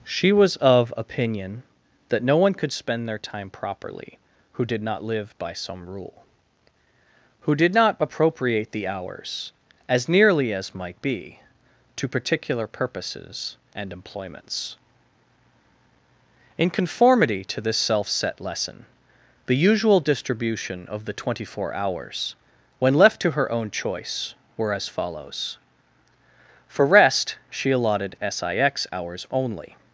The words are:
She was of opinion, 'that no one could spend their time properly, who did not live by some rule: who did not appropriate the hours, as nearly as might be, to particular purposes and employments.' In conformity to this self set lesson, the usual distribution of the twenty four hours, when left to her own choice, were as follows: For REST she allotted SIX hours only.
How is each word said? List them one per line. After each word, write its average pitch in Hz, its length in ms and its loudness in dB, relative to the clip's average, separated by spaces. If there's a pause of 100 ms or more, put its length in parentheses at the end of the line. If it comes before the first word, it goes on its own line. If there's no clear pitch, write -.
She - 280 2
was 202 260 6
of 123 400 6
opinion, 110 640 -4 (460)
'that 117 140 0
no 135 140 6
one 190 160 4
could 160 200 -4
spend 117 340 -4
their 107 120 -4
time 101 300 -10
properly, - 720 -10 (340)
who 123 120 -2
did 110 160 -2
not 107 220 -4
live 107 360 -4
by 85 140 -6
some 90 360 -12
rule: 95 360 -14 (1160)
who 147 140 2
did 170 180 4
not 220 260 4
appropriate 131 720 0
the 104 160 -4
hours, - 640 -8 (360)
as 127 220 2
nearly 170 440 4
as 98 220 -6
might 90 260 -10
be, 110 380 -6 (580)
to 135 100 -4
particular 123 600 -2
purposes - 880 -8 (200)
and 101 180 -8
employments.' - 840 -12 (1800)
In 170 120 2
conformity 180 760 4
to - 160 -8
this 110 160 -2
self 104 320 0
set - 340 -4
lesson, - 460 -8 (600)
the 127 100 4
usual 202 440 6
distribution 113 880 -2
of 107 160 -8
the 107 80 -8
twenty 117 320 -6
four 87 300 -6
hours, 90 640 -6 (420)
when 131 140 4
left 185 280 6
to 170 100 2
her 135 200 -2
own 110 200 -4
choice, - 640 -6 (200)
were 110 160 -2
as 98 160 -4
follows: 80 720 -8 (1080)
For - 180 2
REST 156 520 4 (120)
she - 220 -2
allotted 107 500 0
SIX 101 720 -2
hours 90 380 -8
only. 123 460 -4 (160)